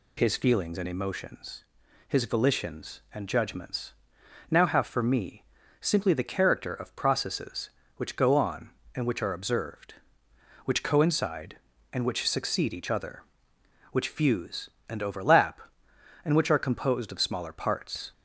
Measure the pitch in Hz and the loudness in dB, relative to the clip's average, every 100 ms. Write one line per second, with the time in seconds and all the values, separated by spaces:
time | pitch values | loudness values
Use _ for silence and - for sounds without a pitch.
0 | _ - 117 - 127 113 82 87 87 90 | _ 0 0 2 2 2 0 -4 -4 -2
1 | 98 92 - - - - _ _ _ _ | -4 -6 -10 -14 -16 -18 _ _ _ _
2 | _ 139 117 113 131 - 87 78 - - | _ -2 0 2 2 2 -6 -8 -14 -18
3 | _ 104 101 123 107 92 85 - - _ | _ -10 -2 0 0 -6 -8 -10 -12 _
4 | _ _ - - - 165 180 151 120 127 | _ _ -20 -20 0 2 4 2 0 -2
5 | 117 131 90 - _ _ _ _ - 202 | 2 0 -2 -10 _ _ _ _ 0 2
6 | 202 135 120 - 190 135 90 90 92 - | 4 2 0 0 2 2 -2 -8 -10 -2
7 | 135 131 95 - - - - _ _ _ | 0 0 -2 -8 -10 -12 -14 _ _ _
8 | 131 - 131 143 101 76 - _ - - | -8 2 4 4 2 -4 -14 _ -12 -4
9 | 120 117 104 90 95 120 76 - - - | -4 -2 -2 -4 0 -2 -2 -12 -20 -20
10 | _ _ _ _ _ - - 131 - 147 | _ _ _ _ _ -10 -2 -2 2 4
11 | 160 - 87 80 80 - _ _ _ 131 | 4 2 -4 -6 -12 -18 _ _ _ -2
12 | 120 113 - 135 - - 131 90 - 107 | 0 0 -2 -2 -4 -2 -2 -4 -4 -4
13 | 82 - - _ _ _ _ _ _ 131 | -4 -12 -20 _ _ _ _ _ _ -2
14 | - - 151 104 85 - - _ - 110 | -2 0 2 2 -2 -12 -14 _ -10 -6
15 | 101 98 101 160 85 - - _ _ _ | -4 -2 6 6 6 -4 -20 _ _ _
16 | - - 160 151 156 151 - 120 139 123 | -20 -10 2 2 4 2 2 0 0 0
17 | 107 95 - 95 82 - - 101 - - | -4 -4 -4 -2 -6 -4 -2 -2 -6 -14
18 | - _ | -14 _